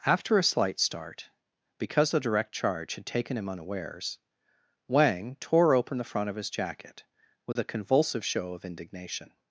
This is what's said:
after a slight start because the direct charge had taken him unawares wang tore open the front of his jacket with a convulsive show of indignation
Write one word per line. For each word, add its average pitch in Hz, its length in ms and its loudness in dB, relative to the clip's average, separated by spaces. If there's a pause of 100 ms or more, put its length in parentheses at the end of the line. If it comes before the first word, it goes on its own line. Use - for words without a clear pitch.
after 185 360 4
a 180 40 4
slight 98 360 2
start - 500 -6 (480)
because 147 320 2
the 165 100 2
direct 110 340 0
charge 85 420 -2
had - 100 -12
taken 120 320 -2
him 101 100 -4
unawares 87 680 -6 (720)
wang 123 520 2
tore 165 360 4
open 123 240 0
the 120 120 -8
front 104 160 0
of 101 100 -4
his 104 120 -6
jacket - 540 -6 (420)
with 117 140 -2
a 110 120 -4
convulsive 117 540 2
show 90 300 -4
of 87 100 -12
indignation 90 680 -10 (160)